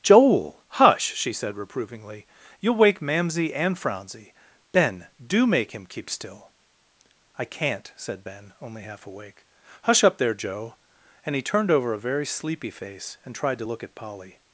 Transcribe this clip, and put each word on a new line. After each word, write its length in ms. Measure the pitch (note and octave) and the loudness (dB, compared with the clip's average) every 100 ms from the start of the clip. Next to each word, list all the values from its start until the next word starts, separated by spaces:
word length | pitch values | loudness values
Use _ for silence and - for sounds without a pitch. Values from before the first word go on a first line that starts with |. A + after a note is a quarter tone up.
"Joel, 600 | - G#3 C4+ D3+ D2+ - _ | 10 10 10 4 0 -14 _
hush!" 440 | - B3+ - - | 6 6 6 -4
she 160 | - C3 | -4 -6
said 260 | G#2+ - G2+ | -4 -8 -8
reprovingly, 680 | G2+ C3+ A2 A#2 G#2 G#2+ - _ - - | -8 -8 -8 -12 -16 -18 -20 _ -20 -6
"you'll 160 | G#3 | -2
wake 260 | A3+ G#3 G3 | 4 4 4
Mamsie 520 | C#3+ D#3 E3+ D#3+ D#3+ | -4 -2 -2 -2 -4
and 240 | C#3+ F3+ F3+ | -2 -4 -2
Phronsie! 560 | C#3 F#2+ G2 A2+ G#2+ _ _ _ _ | -4 -6 -10 -18 -20 _ _ _ _
Ben, 360 | F3+ C#3 F#2 - _ | 2 2 -2 -16 _
do 200 | B2 G3+ | -2 0
make 260 | B3 D#3 G#2+ | 2 2 0
him 140 | A2 | -10
keep 240 | F#2 - - | -12 -14 -10
still!" 420 | - G2+ G2 - _ _ _ _ _ _ _ _ - | -12 -12 -16 -20 _ _ _ _ _ _ _ _ -10
"I 80 | |
can't," 460 | B2+ - D3 G2+ - | -10 -4 -4 -4 -10
said 300 | - - F#2+ | -14 -10 -10
Ben, 300 | G2 G2 G2+ _ | -12 -16 -20 _
only 220 | A#2+ A2 | -16 -14
half 240 | G#2+ G#2 - | -14 -16 -16
awake. 380 | G2 G#2 _ _ _ - - | -16 -18 _ _ _ -20 -4
"Hush 200 | - A#3 | 2 6
up 140 | G3 - | 4 4
there, 180 | A#2+ | 0
Joe!" 400 | G2+ G#2 G2 A2+ - _ _ _ _ | 0 -4 -6 -10 -16 _ _ _ _
and 100 | - | -6
he 80 | C#3 | -6
turned 280 | B2+ G#3 G#3 | -2 -2 2
over 220 | D3+ B2 | 2 2
a 60 | G#2+ | -4
very 260 | A#2+ C#3+ | -4 -4
sleepy 460 | D3 - D#3 D#3+ A2 | -4 -6 -6 -6 -8
face, 460 | - G2+ G2 - - | -10 -14 -12 -16 -16
and 100 | C3 | -16
tried 240 | A#2 C#3+ B2 | -6 -4 -4
to 80 | |
look 200 | A2 A#2 | -6 -8
at 120 | G2 | -10
Polly. 440 | - A2 G2+ F#2+ - _ | -14 -14 -14 -18 -20 _